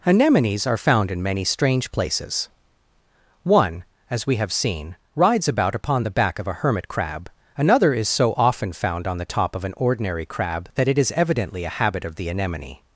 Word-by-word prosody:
Anemones 180 - +4
are 115 -3 0
found 105 -3 +3
in 90 -1 -5
many 95 0 -2
strange 130 +6 +1
places. - - -2 0.9
One, 85 +2 +3 0.3
as 120 -3 -3
we 135 -2 +1
have 110 -4 -3
seen, 90 - -2 0.2
rides 180 +3 +4
about 145 - 0
upon 140 -4 -1
the 110 -2 -4
back - - 0
of - - -8
a - - -4
hermit - - -1
crab; - - -6 0.3
another - - +5
is 110 -2 -1
so 120 -5 +3
often 120 -6 +1
found 85 0 -4
on 90 -2 -4
the 90 0 -8
top - - -1
of 95 - -6
an 95 -1 -6
ordinary 110 -10 -1
crab 85 +1 -5
that 130 -1 +1
it 135 +1 +2
is 140 - +3
evidently 160 - -1
a 85 - -7
habit 105 -4 0
of 85 -1 -8
the 85 0 -6
anemone. 85 -5 -6
105 Hz, 195 wpm, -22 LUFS, 90-130 Hz, 0.9 s, another